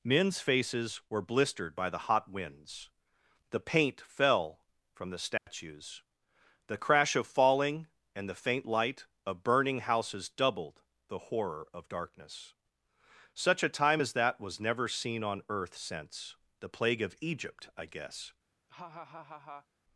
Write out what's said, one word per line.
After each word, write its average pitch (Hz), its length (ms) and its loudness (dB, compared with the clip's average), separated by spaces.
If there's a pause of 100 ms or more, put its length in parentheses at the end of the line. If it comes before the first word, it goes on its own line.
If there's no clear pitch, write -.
Men's 175 360 4
faces 123 600 0 (100)
were 107 120 -2
blistered 101 560 0
by 92 140 0
the 85 80 -4
hot 107 320 2
winds; 76 580 -10 (640)
the 110 100 -2
paint 156 400 2
fell 104 640 2 (300)
from 92 160 -10
the 87 80 -8
statues; - 840 -8 (640)
the 107 100 -4
crash 147 380 6
of 123 100 2
falling, 143 600 2 (300)
and 98 120 -6
the 90 120 -8
faint 127 240 0
light 113 400 0 (220)
of 90 180 -6
burning 131 360 4
houses 113 500 -2
doubled 92 520 -2 (260)
the 95 200 -10
horror 87 460 -4
of 85 160 -14
darkness. 87 640 -10 (800)
Such - 280 2
a 165 60 2
time 151 340 4
as 143 140 0
that 120 260 2
was 95 200 -10
never 113 280 0
seen 117 360 -4
on 98 260 -4
earth 98 260 -4
since - 600 -12 (240)
the 98 100 -12
plague 117 320 0
of 95 180 -4
Egypt, 151 560 -8
I 82 120 -10
guess! - 460 -12 (1600)